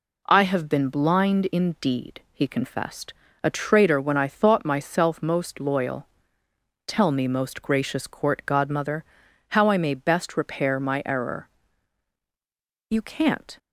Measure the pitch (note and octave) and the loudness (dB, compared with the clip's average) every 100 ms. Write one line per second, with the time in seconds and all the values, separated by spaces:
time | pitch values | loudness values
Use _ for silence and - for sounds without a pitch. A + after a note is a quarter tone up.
0 | _ _ - F#3 F#3+ F#3+ D3+ D3 C3+ C#3+ | _ _ 4 4 6 0 0 0 2 0
1 | D3+ F#3 G3 G3 F#3+ F3 F3+ D#3+ C#3 B2 | 2 4 2 2 0 0 -2 -2 -2 -2
2 | - - _ _ C#3 B2 B2+ - - - | -6 -20 _ _ -4 -2 -6 -6 -8 -12
3 | - - _ _ D#3+ - - G#3+ G3 C#3+ | -18 -20 _ _ -4 -4 2 4 6 2
4 | C#3+ C#3+ C3+ - G#3+ A3 D#3 C#3+ - - | 0 0 -2 2 4 4 0 -4 -2 0
5 | E3 D#3+ D#3 E3+ E3+ - C#3+ C#3 B2+ C3 | 0 0 -2 -2 -4 -8 -2 -2 -2 -6
6 | - _ _ _ _ _ _ _ - - | -12 _ _ _ _ _ _ _ -6 2
7 | F#3 C3+ B2+ C3 C3 - - C#3 C3+ C#3 | 2 2 0 -2 -4 -8 -2 -2 0 -6
8 | - - D3 C#3+ - C#3+ C#3+ D3 C#3+ D#3 | -8 -4 -2 -2 0 0 0 -2 -4 -8
9 | - _ _ _ _ G#3+ G#3 G3 D#3 C3 | -10 _ _ _ _ 2 4 2 0 -2
10 | E3 F3 - - D3 - C#3 C3+ C3+ C#3 | 0 0 -2 -6 -6 -2 -2 -2 -2 -4
11 | - C3+ A#2 - - _ _ _ _ _ | -4 -4 -4 -8 -14 _ _ _ _ _
12 | _ _ _ _ _ _ _ _ _ A3 | _ _ _ _ _ _ _ _ _ -4
13 | - - D#4 - - - _ | -4 -2 0 0 -8 -20 _